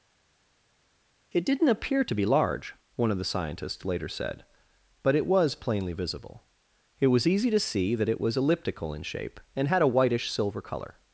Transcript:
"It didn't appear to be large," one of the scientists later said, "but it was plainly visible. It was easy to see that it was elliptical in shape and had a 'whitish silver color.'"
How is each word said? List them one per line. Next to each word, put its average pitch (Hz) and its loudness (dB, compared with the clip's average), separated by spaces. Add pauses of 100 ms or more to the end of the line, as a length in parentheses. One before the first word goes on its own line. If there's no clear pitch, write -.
(1300)
"It 180 0
didn't 269 4
appear 262 0
to - -2
be 101 2
large," 104 0 (200)
one 117 2
of 98 0
the 90 -2
scientists 78 -4
later 90 -2
said, - -8 (580)
"but 135 4
it 151 2
was 175 2
plainly 98 -2
visible. - -8 (580)
It 135 4
was 123 4
easy 202 2
to 214 2
see 101 0
that 107 0
it 113 -2
was 113 0
elliptical 135 -2
in 76 -8
shape - -10 (160)
and 139 0
had 170 2
a 143 4
'whitish 120 2
silver 104 -2
color.'" - -10 (180)